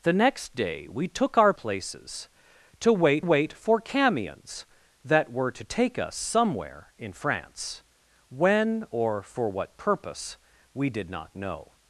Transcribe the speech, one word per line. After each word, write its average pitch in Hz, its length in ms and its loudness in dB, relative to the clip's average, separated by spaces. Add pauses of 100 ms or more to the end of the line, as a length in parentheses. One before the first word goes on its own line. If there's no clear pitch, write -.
The 170 100 4
next 226 420 2
day 80 320 -4
we 113 200 -6
took - 300 0
our 208 160 8
places - 800 -8 (520)
to 226 120 6
wait 160 340 4
wait 156 340 2
for 220 280 2
camions 190 840 -2 (380)
that 151 280 2
were 127 180 -2
to - 140 -14
take - 340 -2
us 82 160 -4
somewhere 92 800 -2
in 104 160 -12
France, 85 720 -6 (460)
when 214 600 0
or 113 300 0
for 110 300 -4
what 92 260 -6
purpose - 600 -4 (360)
we 139 160 -2
did 101 200 -6
not 82 240 -10
know. 92 380 -8 (180)